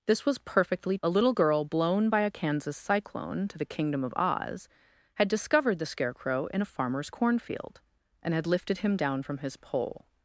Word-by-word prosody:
This 215 0 +3
was 280 -3 +2
perfectly 185 0 +1
a 165 - +2
little 225 +8 +5
girl 150 -7 +4
blown 170 +8 +2
by 215 -1 +4
a 210 - +2
Kansas 150 -6 -3
cyclone 200 -1 -2
to - - -16
the 150 - -3
Kingdom 145 -4 -2
of 125 - -4
Oz, - - -1 0.5
had 205 -1 +3
discovered 230 - +3
the 160 - -4
Scarecrow 130 +1 -2
in 195 - -2
a 205 - -2
farmer's 130 +3 -3
cornfield 235 -1 -1 0.4
and 170 - -1
had 160 0 -1
lifted 180 +2 0
him 205 0 +1
down 135 -3 0
from 140 +1 -6
his 135 -1 -5
pole. - - -5
175 Hz, 185 wpm, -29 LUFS, 150-205 Hz, 0.5 s, little